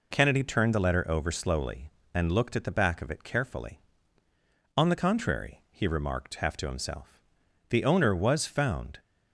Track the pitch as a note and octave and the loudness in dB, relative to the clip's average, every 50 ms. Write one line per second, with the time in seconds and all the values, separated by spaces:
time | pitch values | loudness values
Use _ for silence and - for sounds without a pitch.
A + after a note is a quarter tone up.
0 | _ _ - - C#3+ C#3+ C3 C3+ C3+ - - A#2 A2 A2+ A2 G#2+ F#2 F2+ F2 F2+ | _ _ 0 2 4 4 4 0 -2 0 2 2 4 4 4 4 4 4 4 2
1 | - - D#2+ D#2 D2 E2+ E2 - - F#2 E2 D#2 C2+ A#1+ G1+ - C#2 D2+ _ _ | 2 2 -2 0 0 -2 -4 -4 -2 0 0 0 0 -4 -8 -10 -14 -18 _ _
2 | _ _ - F2 F2 E2 F2 A2 B2 - - A#2+ - G#2 F2+ A2 G2 F2 F2 - | _ _ -2 0 0 2 2 2 0 0 -4 -6 -4 -2 0 2 2 2 0 -2
3 | - D#2+ D#2+ - - - - A#2 C3 - - B1+ A1+ - - _ _ _ _ _ | -8 -10 -10 -10 -10 -4 -4 -4 -4 -4 -8 -10 -10 -10 -14 _ _ _ _ _
4 | _ _ _ _ _ _ _ _ _ _ _ _ _ _ _ - D#3 F3 F3 - | _ _ _ _ _ _ _ _ _ _ _ _ _ _ _ 2 2 2 2 2
5 | - F3+ G3+ A#2 - - C#2+ G#1+ G1+ A1 - _ _ _ _ - G#2+ F2 E2 D#2 | 2 0 0 0 0 -2 -2 -2 -4 -10 -14 _ _ _ _ -2 -2 0 0 0
6 | C#2+ C#2+ C2 B1 - - - - - D#2 - - - C#2+ C2 C2 - - - - | -2 -2 -4 -4 -6 -10 -8 -4 -4 -4 -4 -4 -6 -6 -6 -6 -8 -8 -8 -10
7 | - - - _ _ _ _ _ _ _ _ _ _ _ - A#2 - C3 E3+ G3 | -12 -20 -20 _ _ _ _ _ _ _ _ _ _ _ 0 2 4 4 2 4
8 | D3+ A2 G2 E2+ F#2 A#2 D3 D#3+ - - - - C#3+ C3 F2+ C2 A#1+ A#1+ - - | 4 2 2 2 2 2 2 0 -2 -4 -2 -2 0 0 -2 -4 -6 -10 -16 -18
9 | _ _ _ _ _ _ | _ _ _ _ _ _